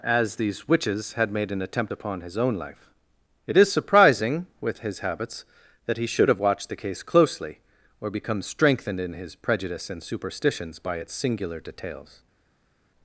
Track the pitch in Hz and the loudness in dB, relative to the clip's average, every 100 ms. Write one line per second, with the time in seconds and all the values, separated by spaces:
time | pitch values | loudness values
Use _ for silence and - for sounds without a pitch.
0 | 117 120 110 - 110 98 - 165 113 101 | 2 2 0 0 -2 -2 2 2 2 -4
1 | 107 - 107 104 101 98 92 127 107 101 | -6 -2 0 0 -2 -4 -4 -4 -4 -6
2 | 107 95 87 95 127 98 73 - _ _ | -6 -6 -6 -2 -2 -2 -8 -14 _ _
3 | _ _ _ _ - 151 196 156 - 202 | _ _ _ _ 2 4 6 4 4 8
4 | 185 113 110 156 180 _ 113 - 110 95 | 8 6 0 -2 -6 _ -6 -4 -6 -4
5 | 98 85 117 - - _ _ _ - 113 | -6 -4 -8 -10 -18 _ _ _ -6 -4
6 | 117 - - 104 101 101 - 101 101 92 | -2 4 4 6 2 0 -4 -8 -8 -8
7 | - 170 151 - 78 - _ _ _ _ | 2 4 4 2 -12 -12 _ _ _ _
8 | 107 101 - 104 - - 151 127 - 92 | -6 -6 -4 -4 -4 4 4 4 -2 -6
9 | 90 82 90 - - 107 92 85 - 87 | -6 -8 -12 -8 -2 0 -2 -8 -8 -12
10 | - 110 95 - 147 - 82 80 92 85 | -8 -8 -8 0 -2 -2 -10 -8 -6 -6
11 | 82 - 131 110 92 82 80 - 90 71 | -8 -4 -2 -2 -4 -8 -12 -10 -10 -10
12 | - - _ _ _ _ _ _ _ _ | -14 -20 _ _ _ _ _ _ _ _